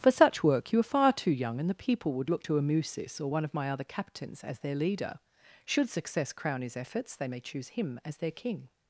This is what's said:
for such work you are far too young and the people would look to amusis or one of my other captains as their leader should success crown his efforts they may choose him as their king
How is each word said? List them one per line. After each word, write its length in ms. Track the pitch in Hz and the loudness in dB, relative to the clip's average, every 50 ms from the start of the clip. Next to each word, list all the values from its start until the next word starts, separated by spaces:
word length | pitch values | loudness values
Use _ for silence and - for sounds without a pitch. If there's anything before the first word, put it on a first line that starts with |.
for 80 | - 262 | 6 4
such 340 | 247 - 320 269 - - - | 8 10 8 8 8 4 4
work 300 | 156 139 120 - - - | 4 4 4 2 2 2
you 60 | 226 | 2
are 40 | 226 | 2
far 300 | - - 277 269 269 254 | 2 2 6 6 6 4
too 160 | - - 190 | 4 2 0
young 300 | 147 123 127 117 117 127 | 2 2 0 -2 -2 0
and 100 | 156 180 | 0 -2
the 60 | 190 | -2
people 380 | - - - 247 226 - 160 131 | -2 0 -2 -2 0 0 -2 -2
would 180 | 127 131 139 | -2 0 -2
look 140 | 170 - | -2 -2
to 180 | - - 156 147 | 0 0 0 2
amusis 600 | 143 147 151 160 151 - - - - 135 - - | 2 2 2 2 0 -2 -8 -8 -10 -10 -8 -6
or 120 | 156 139 | -4 -2
one 160 | 143 160 156 | -2 -2 -2
of 80 | 147 - | -2 -4
my 180 | 151 139 139 | -4 -2 -2
other 140 | 139 135 135 | -4 -4 -6
captains 580 | - - - 196 - _ - 143 - - - - | -6 -6 -8 -8 -8 _ -12 -12 -12 -12 -12 -10
as 160 | - 135 - | -10 -10 -8
their 160 | - 143 139 | -6 -6 -2
leader 440 | 143 151 185 202 180 113 - - - _ _ _ _ _ - - - _ | 0 0 -2 -2 -2 -6 -8 -8 -12 _ _ _ _ _ -20 -20 -20 _
should 240 | - - 294 285 | 0 0 0 0
success 460 | 226 - 170 - - - 170 143 - - | 0 -2 -6 -6 -2 -2 -2 -2 -2 -6
crown 300 | - - 156 139 127 123 | -6 -4 -4 -2 -2 -6
his 120 | 120 - | -6 -6
efforts 400 | 123 123 - - 233 - - - | -8 -10 -6 -6 -8 -8 -8 -10
they 140 | _ 139 127 | _ -6 -6
may 100 | 127 123 | -6 -8
choose 300 | - - - 139 123 - | -10 -10 -10 -10 -10 -8
him 320 | - 240 214 143 120 120 _ | -6 -6 -4 -4 -6 -8 _
as 140 | 151 147 | -10 -8
their 120 | _ 170 160 | _ -6 -6
king 380 | - - - 247 214 131 131 123 _ _ _ | -6 -6 -8 -6 -6 -6 -10 -16 _ _ _